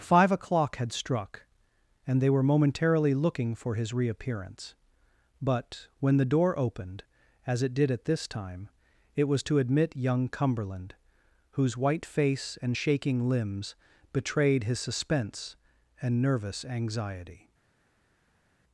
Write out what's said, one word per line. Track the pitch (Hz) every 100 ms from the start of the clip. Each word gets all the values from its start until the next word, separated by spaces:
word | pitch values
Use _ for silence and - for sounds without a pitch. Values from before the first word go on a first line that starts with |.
Five | - 175 190
o'clock | 190 - 170 147 -
had | 120
struck, | - - 123 95 - _ _ _ _ _ _ -
and | 131
they | 135
were | 135
momentarily | 135 151 147 - 165 160 151
looking | 135 165 - 117
for | 113 123
his | 110 113
reappearance; | 123 123 107 131 110 95 101 - _ _ _ _ _ _ _
but, | 131 123 - - - _
when | 135 139
the |
door | 131 151 180 160
opened, | 120 - 92 98 - _ _ _
as | - 123
it | 131
did | 127 143
at | 123
this | - 160 -
time, | 117 95 90 101 _ _ _ _
it | -
was | 143 135
to | - 147
admit | 123 143 160
young | 135 127 127 127
Cumberland, | - 139 113 101 95 92 - _ _ _ _ _
whose | - 135 117
white | 139 160
face | - - 143 135 - -
and | 123
shaking | 120 - 143 139 123 120
limbs | 127 107 98 98 - _ _ _
betrayed | 139 - - 143 135
his | 104 120
suspense | - - - 151 104 - - - _ _ _ _
and | 123 120
nervous | 131 131 104 -
anxiety. | 127 120 113 110 104 92 90 82 _ _ _ _ _ _ _ _ _ _ _ _ _